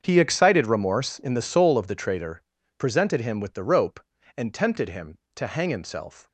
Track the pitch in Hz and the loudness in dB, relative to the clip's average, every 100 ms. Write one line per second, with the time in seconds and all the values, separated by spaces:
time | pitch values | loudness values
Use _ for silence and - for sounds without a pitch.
0 | - 175 160 - 185 180 110 110 98 104 | 4 4 4 6 6 6 4 0 2 0
1 | 139 - 131 123 - 175 180 127 90 98 | -2 -8 -4 -4 0 4 4 2 -2 -6
2 | - 92 82 82 _ _ _ _ 135 131 | -4 -4 -6 -12 _ _ _ _ -2 0
3 | 202 147 117 107 101 - 95 170 101 - | 0 -2 -4 -6 -6 -8 0 2 0 -6
4 | _ _ _ - 113 - 220 226 101 87 | _ _ _ -10 -10 -4 -4 -2 -6 -8
5 | 82 90 _ - 117 151 180 110 - 90 | -14 -18 _ -10 -8 -4 -4 -6 -8 -12
6 | - - _ | -12 -20 _